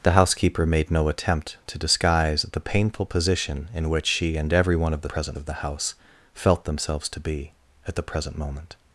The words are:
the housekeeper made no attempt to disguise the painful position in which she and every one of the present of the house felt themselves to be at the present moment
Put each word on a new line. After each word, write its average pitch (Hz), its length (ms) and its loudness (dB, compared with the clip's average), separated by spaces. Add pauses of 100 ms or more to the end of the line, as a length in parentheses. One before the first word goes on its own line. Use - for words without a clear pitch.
the 90 80 4
housekeeper 90 540 4
made 78 240 2
no 80 200 2
attempt - 480 -2 (100)
to - 100 -12
disguise 80 720 2
the - 80 -4
painful 104 460 0
position 82 680 0
in 80 160 -2
which 78 180 0
she 82 280 0
and 78 160 0
every 90 240 6
one 80 180 2
of 76 80 -4
the 65 80 -8
present 76 340 -6
of 71 120 -10
the - 180 -8
house 73 300 -6 (400)
felt - 300 2
themselves 76 440 -4
to - 100 -10
be 73 340 -6 (340)
at - 80 -8
the 85 80 -2
present 76 340 -6
moment 73 380 -8 (200)